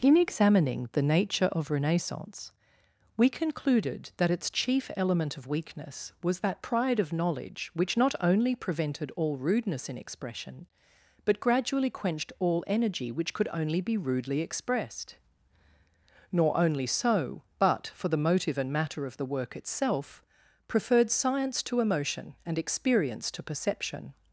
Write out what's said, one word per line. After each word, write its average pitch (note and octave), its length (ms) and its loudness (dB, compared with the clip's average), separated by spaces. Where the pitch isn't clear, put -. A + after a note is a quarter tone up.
In C#4+ 160 8
examining F3+ 760 4
the C#3+ 100 4
nature E3 420 2
of E3 240 0
Renaissance, - 840 -2
we B3 120 6
concluded B3+ 880 0
that E3+ 140 4
its - 180 -2
chief - 480 -2
element F3 400 0
of B2 80 -14
weakness D3 680 -6
was F3 160 0
that F#3+ 220 -2
pride A#3+ 400 0
of D#3 100 -2
knowledge E3 640 -4
which F3 240 0
not C4 240 2
only A3 340 4
prevented D3+ 640 -4
all D#3 180 0
rudeness E3 540 -2
in B2+ 80 -8
expression, - 720 -12
but G#3 160 2
gradually C4 480 2
quenched E3 500 -4
all F3 260 2
energy G3+ 460 0
which D#3 220 -4
could D3+ 180 0
only D#3+ 300 0
be A3+ 160 -2
rudely C3 420 0
expressed; - 800 -4
nor E3+ 260 4
only D3+ 300 2
so, E3 560 0
but, F3 280 2
for - 200 -8
the D#3 80 2
motive D#3 420 2
and C3+ 140 -2
matter D3+ 340 -4
of B2+ 120 -10
the C#3+ 80 -4
work C3 320 -6
itself, - 680 -4
preferred A#3 420 2
science C4+ 500 -2
to A#3+ 200 -2
emotion, D#3+ 640 -2
and E3+ 120 -2
experience E3 760 0
to - 120 -10
perception. - 720 -6